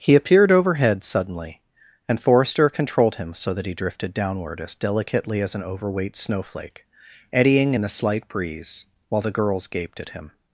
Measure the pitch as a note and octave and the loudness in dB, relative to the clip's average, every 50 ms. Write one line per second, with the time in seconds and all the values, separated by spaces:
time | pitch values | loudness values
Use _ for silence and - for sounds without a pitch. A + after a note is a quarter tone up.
0 | - - C#3+ C#3+ - - F3+ F#3+ G#3 F#3+ F#3 F#3 F3+ F#3+ E3+ C#3+ C#3 A2+ G#2 F#2+ | 6 8 6 6 6 6 6 6 6 6 4 4 4 2 0 2 4 2 2 2
1 | - - - G2+ F2+ G2 F2+ E2+ E2 D#2+ - _ _ _ _ _ _ _ _ _ | -4 -2 -2 -2 -2 -2 -8 -10 -10 -12 -14 _ _ _ _ _ _ _ _ _
2 | _ - A#2 A2 - B2+ B2 B2 C3+ - - - D3+ C#3+ - - D3+ - - - | _ -4 -4 0 4 4 6 6 4 2 2 2 2 2 2 -2 -6 -2 2 2
3 | A#2+ A2 - - F2+ E2 E2+ - - - F#2 G2 F#2 G2 F2+ - F#2+ F2+ - - | 2 2 2 -2 -10 -8 -6 -4 -4 -4 -4 -4 -4 -6 -6 -4 -6 -6 -4 -6
4 | - F#2 F#2 A2 G2+ F#2+ F#2+ F#2+ F2 D#2 E2 E2 E2 - - _ - G2+ G#2 A2 | -10 -6 -4 -4 -4 -2 -4 -6 -6 -8 -8 -10 -10 -10 -8 _ -4 -2 -2 -2
5 | - - - A#2 - - A2 G2+ G2+ F#2+ - G2+ F2+ F2 F#2+ F#2+ G#2 G2+ G2 G2 | -2 -2 -4 -4 -2 -2 -4 -4 -4 -4 -6 -8 -8 -8 -8 -6 -6 -6 -4 -4
6 | F#2+ G2 - - - - G#2+ F#2+ F2+ - - D2+ D#2 D2+ _ - _ _ _ _ | -6 -6 -6 -8 -6 -4 -4 -6 -6 -8 -12 -14 -14 -14 _ -20 _ _ _ _
7 | - - - - _ _ - B2+ B2+ C3+ C3+ C3+ C#3 C#3 C3+ A2 G#2 G2 - - | -20 -20 -20 -20 _ _ 2 4 4 6 6 4 4 2 0 0 -2 -2 -2 -2
8 | - G#2+ G#2 A2 - _ - G2+ F2+ E2 D#2 D#2 - - - - - _ _ _ | 0 0 -2 -2 -6 _ -6 -6 -6 -6 -8 -10 -12 -12 -12 -12 -14 _ _ _
9 | _ _ A2 G#2+ G2+ A2 G2+ - G#2+ G#2 G2 F#2 - - - F2+ F2 - _ - | _ _ -4 -2 -2 -2 -2 -2 -2 0 -2 -2 -4 -6 -6 -6 -8 -8 _ -14
10 | D#2+ - - E2+ D#2+ D2+ _ _ _ _ | -14 -12 -14 -14 -16 -16 _ _ _ _